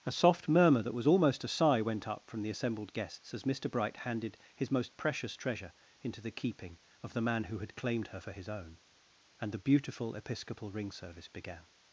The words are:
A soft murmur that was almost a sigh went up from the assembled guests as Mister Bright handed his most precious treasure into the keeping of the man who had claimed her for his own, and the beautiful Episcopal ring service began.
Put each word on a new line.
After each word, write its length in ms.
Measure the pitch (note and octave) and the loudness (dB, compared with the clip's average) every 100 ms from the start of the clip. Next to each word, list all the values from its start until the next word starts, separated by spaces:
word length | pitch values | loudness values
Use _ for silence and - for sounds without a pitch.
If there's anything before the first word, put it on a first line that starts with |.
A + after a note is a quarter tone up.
A 80 | - | -4
soft 360 | - F3 E3+ - | 4 6 6 4
murmur 340 | E3 F3 B2+ | 8 8 6
that 140 | A2 | 4
was 100 | A#2 | 2
almost 380 | A#2+ F#3+ D#3 - | 4 6 6 2
a 40 | A#2+ | -6
sigh 320 | - D#3+ A#2+ | 4 4 6
went 280 | A2 G#2+ A2 | 2 -2 -4
up 200 | G#2 - | -8 -6
from 140 | A2 | -6
the 80 | G#2 | -4
assembled 420 | G#2 B2+ G#2+ G#2 | -2 -2 -2 -6
guests 440 | - F#2 - - | -6 -8 -10 -12
as 100 | A#2 | -4
Mister 240 | C3+ C3 A#2+ | -2 -2 -2
Bright 280 | A#2+ G#2+ - | -2 -2 -4
handed 380 | B2 A2+ G#2+ - - | -4 -4 -4 -10 -20
his 160 | - B2+ | -6 0
most 260 | C3 A#2 - | 0 0 -4
precious 380 | D#3 C#3 A2+ | -4 -2 -8
treasure 380 | - C3+ A2 F2 _ _ _ | -6 -4 -4 -8 _ _ _
into 200 | A#2+ A2 | -8 -6
the 100 | G#2+ | -10
keeping 480 | - B2 - F2+ E2+ _ _ | -4 -6 -6 -14 -16 _ _
of 100 | - | -8
the 80 | A#2+ | -2
man 240 | A#2 A#2 | 0 -2
who 140 | F#2 G#2 | -4 -6
had 160 | G#2 | -8
claimed 320 | - B2+ A#2 G#2+ | -6 -4 -2 -4
her 120 | F#2+ | -10
for 140 | G#2 | -12
his 160 | F#2+ F#2 | -12 -10
own, 300 | G#2+ E2 E2 _ _ _ _ _ _ | -10 -10 -18 _ _ _ _ _ _
and 100 | A2 | -6
the 80 | G2+ | -2
beautiful 560 | C3+ C#3 C#3 - A2+ | 4 4 4 -6 -6
Episcopal 560 | A2 - A#2 - A#2 G#2 | -6 -6 -8 -8 -10 -8
ring 220 | G#2 G2+ | -6 -6
service 340 | - F2+ E2+ - | -8 -14 -14 -14
began. 380 | - - E2+ - _ _ | -12 -12 -14 -18 _ _